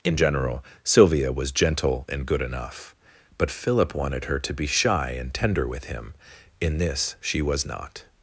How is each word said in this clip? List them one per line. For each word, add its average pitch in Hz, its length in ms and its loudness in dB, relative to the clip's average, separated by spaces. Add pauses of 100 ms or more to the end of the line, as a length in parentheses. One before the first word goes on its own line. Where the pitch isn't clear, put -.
In 85 140 0
general, 67 480 0 (200)
Sylvia 78 500 6
was 67 180 -2
gentle 71 560 0
and 69 180 -4
good 67 160 0
enough; 62 540 -8 (420)
but 87 140 0
Philip 117 420 0
wanted 69 320 -4
her 69 140 -2
to - 140 -6
be 73 140 -2
shy 76 520 0
and 64 140 -8
tender 90 340 0
with 62 180 -8
him, 57 280 -10 (480)
in 78 160 2
this 80 420 -2
she - 220 -4
was 71 240 0
not. - 400 -12 (180)